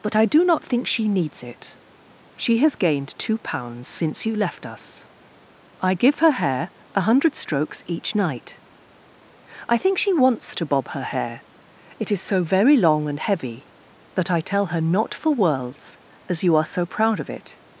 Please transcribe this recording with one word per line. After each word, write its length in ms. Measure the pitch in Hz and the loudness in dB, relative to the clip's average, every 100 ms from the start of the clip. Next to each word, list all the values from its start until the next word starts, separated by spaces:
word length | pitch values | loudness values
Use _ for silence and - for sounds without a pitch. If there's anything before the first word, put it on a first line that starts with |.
But 140 | - | 0
I 100 | 214 | 2
do 180 | 220 302 | 4 4
not 200 | 359 330 | 4 2
think 240 | - 240 - | 0 -2 0
she 200 | - 214 | -2 0
needs 360 | 196 156 - | 0 0 -4
it. 320 | 123 - - - - - - - - | -14 -12 -16 -18 -20 -20 -20 -20 -20
She 220 | - - 233 | -6 0 4
has 160 | 285 | 2
gained 420 | - 170 143 139 - | 2 0 0 -4 -8
two 200 | - 220 | -4 -4
pounds 500 | - 139 123 120 123 | -4 -6 -6 -10 -10
since 380 | - 160 - | -4 -4 -2
you 100 | 220 | -4
left 300 | 214 190 - | -2 -4 -4
us. 400 | 120 110 - - - - - - - - - - | -14 -12 -14 -14 -16 -20 -20 -20 -20 -20 -20 -2
I 140 | 185 | -2
give 260 | 185 254 - | 4 2 6
her 120 | 320 | 2
hair 400 | 233 160 131 165 - - | 4 0 0 -4 -10 -6
a 60 | 202 | -2
hundred 340 | 180 254 311 | 4 4 2
strokes 480 | - - 139 156 - | -2 -2 -2 -2 -6
each 300 | - 170 - | -8 -6 -2
night. 440 | 208 175 127 - - - - - - - - - - - - - | 0 0 -2 -10 -16 -20 -20 -20 -20 -20 -20 -20 -20 -20 -16 -2
I 80 | 233 | 0
think 200 | 381 370 | 2 0
she 160 | 415 | 0
wants 420 | 349 254 226 - | 4 4 2 -6
to 100 | - | -8
bob 240 | 156 139 - | 0 -2 -2
her 140 | 143 | -8
hair, 400 | 127 127 120 117 - - - - - - | -4 -4 -6 -8 -16 -20 -20 -20 -20 -8
it 120 | 208 | -4
is 100 | 196 | -4
so 200 | - 190 | 0 -2
very 360 | 165 190 240 285 | 2 4 6 6
long 300 | 175 151 151 | 4 2 0
and 120 | 143 | -4
heavy, 500 | - 185 123 117 - - - - - | -2 -2 -4 -8 -16 -20 -20 -20 -6
that 160 | - 175 | -4 0
I 100 | 170 | -2
tell 260 | - 202 185 | 0 -2 0
her 140 | 170 | 0
not 320 | 160 185 240 | 2 2 0
for 200 | - 320 | -2 -2
worlds, 680 | 269 180 135 123 - - - - - - | 2 2 2 -4 -10 -16 -18 -20 -20 -6
as 160 | 170 | -2
you 120 | 180 | 2
are 100 | 156 | 2
so 200 | 151 - 175 | 2 -4 -4
proud 320 | - 220 190 | 0 0 0
of 100 | 135 | -6
it. 300 | 113 - - - - | -10 -12 -20 -20 -20